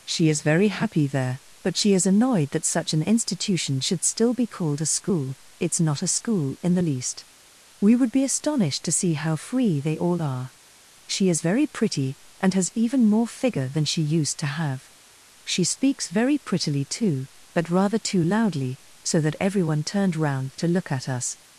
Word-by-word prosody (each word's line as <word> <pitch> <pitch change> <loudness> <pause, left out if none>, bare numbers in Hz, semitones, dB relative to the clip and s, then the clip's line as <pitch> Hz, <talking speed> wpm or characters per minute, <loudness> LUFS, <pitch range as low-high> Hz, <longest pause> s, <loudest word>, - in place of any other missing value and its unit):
She 165 -3 +2
is 150 -1 +1
very 160 +8 +4
happy 195 -8 0
there, 130 -1 -3 0.2
but 185 -3 -2
she 205 -2 +5
is 185 -1 +4
annoyed 195 - +3
that 160 0 -3
such 170 -1 +1
an 155 -1 +1
institution 195 -8 0
should 160 +5 -1
still 230 +2 +3
be 240 0 -1
called 155 -6 -4
a - - -1
school; 145 -4 0 0.2
it's 175 -1 0
not 150 -4 0
a 185 - -3
school 165 -7 0
in 175 0 +2
the 180 - +2
least; 135 -9 -2 0.6
we 220 +4 +7
would 255 -3 +1
be 270 - +3
astonished 255 - 0
to 175 - -1
see 170 +1 +3
how 155 +2 -2
free 210 - -1
they 155 +2 -3
all 175 -1 0
are. 130 -3 -6 0.5
She 195 -2 +1
is 170 -1 +1
very 215 - +2
pretty 145 - -2 0.2
and 190 -1 +2
has 185 -2 +1
even 235 0 +3
more 225 +3 +3
figure 225 - -2
than 150 +3 -1
she 160 +3 +1
used 150 -3 0
to 155 - -3
have. 145 -3 -5 0.5
She 185 - +1
speaks 270 - 0
very 240 - +2
prettily 155 - -2
too, 145 - -2 0.3
but 170 -1 -1
rather 200 +5 +3
too 195 -3 0
loudly, 165 - 0 0.2
so 170 - +2
that 155 -1 -1
everyone 170 -6 0
turned 195 -2 0
round 135 -3 -3
to 170 - -2
look 175 -1 0
at 135 -1 -4
us. 125 -1 -3
170 Hz, 190 wpm, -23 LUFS, 145-205 Hz, 0.6 s, we